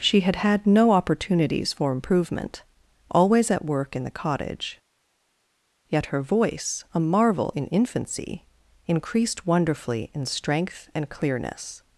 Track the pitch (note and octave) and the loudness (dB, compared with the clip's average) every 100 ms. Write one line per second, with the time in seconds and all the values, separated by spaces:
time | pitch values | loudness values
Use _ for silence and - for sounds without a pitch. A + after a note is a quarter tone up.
0 | - G#3 F3+ F3+ G#3 G#3 G#3 G#3 A#3 F#3+ | 4 2 2 0 0 2 4 6 6 4
1 | F3 D#3 - F3 D#3 D#3 - - C#3+ C3 | 2 -2 2 2 2 0 -4 -2 -2 -2
2 | - F3+ E3+ - - - _ _ _ _ | 0 0 0 -6 -8 -12 _ _ _ _
3 | _ E3+ F#3+ A#3 A3+ F#3+ D#3 C#3 C#3 B2+ | _ 4 6 4 4 0 0 -2 -2 -6
4 | B2+ - D#3+ C#3 - - - - _ _ | -8 -6 -4 -4 -4 -8 -12 -14 _ _
5 | _ _ _ _ _ _ _ _ _ D3+ | _ _ _ _ _ _ _ _ _ -4
6 | - C#3 C3+ G#3 G#3 - - - - E3+ | -2 -6 0 0 0 -2 -8 -10 -6 -2
7 | D#3+ F#3+ A3+ E3 A2 - C#3 F#3 B3 - | 0 2 2 2 -2 -4 -2 0 0 -2
8 | - - - - _ _ _ _ - E3 | -6 -10 -10 -12 _ _ _ _ -2 -2
9 | - A3+ A#3 - F3 E3+ D#3+ D3 - A#2 | 0 -2 -2 -4 0 2 2 -2 -4 -6
10 | - D3+ C3 - - D3 F3+ - - D#3 | -6 -8 -6 -6 -2 -2 -2 -10 -10 -8
11 | D3+ - D3+ B2 D2 - - - _ | -8 -4 -2 -2 -6 -10 -14 -16 _